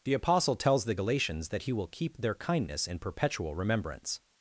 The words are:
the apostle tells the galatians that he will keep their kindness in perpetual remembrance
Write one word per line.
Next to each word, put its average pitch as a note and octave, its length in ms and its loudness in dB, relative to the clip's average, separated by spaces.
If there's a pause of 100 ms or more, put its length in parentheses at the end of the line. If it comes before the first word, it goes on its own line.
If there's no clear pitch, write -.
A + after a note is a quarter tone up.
the C3+ 100 0
apostle D3 420 4
tells C3+ 300 4
the A2 100 2
galatians F#2+ 560 0
that G2+ 140 -4
he C3 100 -2
will G#2 160 -2
keep - 300 -6
their A#2 180 0
kindness C3+ 520 -2
in F2 120 -4
perpetual F2 560 -2
remembrance F#2 680 -2 (200)